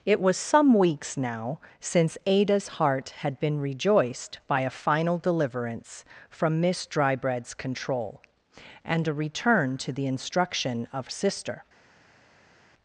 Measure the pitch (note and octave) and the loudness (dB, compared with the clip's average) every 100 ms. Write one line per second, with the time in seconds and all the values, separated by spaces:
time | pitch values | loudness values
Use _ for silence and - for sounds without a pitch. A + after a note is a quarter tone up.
0 | - G#3 F#3 F#3 - D4+ D4 A3 F3+ C#3+ | 2 2 4 0 2 6 8 8 6 2
1 | - - B2 A2+ A2+ D#3+ - _ - F3 | -6 -6 -4 -4 -8 -8 -14 _ -2 2
2 | E3 - G3 G3 G3+ G3+ - - D3+ C3+ | 2 0 2 2 4 2 -2 0 2 2
3 | - - D3 C3 D3+ D3 C#3 C3+ F#3 G#3 | -4 -6 -6 -2 -2 -2 -4 -2 4 4
4 | B2+ B2+ - - _ C#3 C3 - - D3+ | 2 -4 -14 -18 _ -2 -2 -2 0 2
5 | E3+ F3 F#3 E3+ C#3 B2 A#2+ A#2 - - | 2 0 0 0 0 -2 -6 -8 -12 -20
6 | - - - - D#3+ D#3+ F3 F3+ - D#3 | -20 -20 -20 -2 0 2 0 -2 -4 0
7 | C#3 C3 C3 B2 A#2+ - C3+ B2+ - C3 | 2 0 -2 -4 -6 -10 -8 -6 -4 -4
8 | G#2 - _ _ _ - - - - E3 | -4 -10 _ _ _ -20 -20 -18 -4 -2
9 | D#3+ D3 D#3 - A#3+ G#3+ C3 C3 - C3+ | 0 -2 -4 -2 2 4 2 -2 -6 -4
10 | C#3 C3 - F3+ F3+ - C3+ A#2 A#2 C3+ | -2 -4 -2 -2 -2 -2 -4 -4 -6 -8
11 | - - G3 - - A2 - _ _ _ | -8 -4 -4 -2 -10 -12 -16 _ _ _
12 | _ _ _ _ _ _ _ _ | _ _ _ _ _ _ _ _